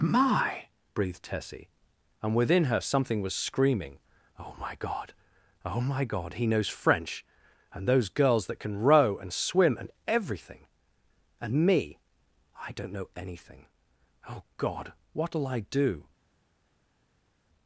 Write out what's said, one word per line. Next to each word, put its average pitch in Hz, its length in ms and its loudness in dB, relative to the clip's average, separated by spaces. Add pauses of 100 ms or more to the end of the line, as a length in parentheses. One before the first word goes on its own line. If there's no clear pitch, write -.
"My!" 226 680 2 (260)
breathed 92 260 -2
Tessie. - 480 -8 (540)
And 110 120 0
within 135 280 4
her 123 180 2
something 123 400 -2
was 95 140 -4
screaming: 98 640 0 (400)
Oh, - 200 -12
my - 200 -8
God! - 340 -6 (500)
Oh, 104 160 -4
my 135 260 -2
God! 87 280 -6
He 117 140 0
knows 110 220 2
French. - 540 0 (480)
And 98 160 -6
those 123 220 4
girls 123 380 4
that - 120 -8
can 104 220 -6
row 127 360 6
and 101 140 -10
swim 170 480 2
and - 120 -10 (160)
everything. 190 580 -4 (760)
And 127 280 2
me, 120 320 0 (600)
I - 120 -10
don't 104 220 -8
know 98 220 -8
anything. 87 520 -12 (600)
Oh, - 160 -12 (140)
God, - 360 -4 (200)
what'll 156 320 -4
I 131 140 -2
do? 107 480 -2 (1600)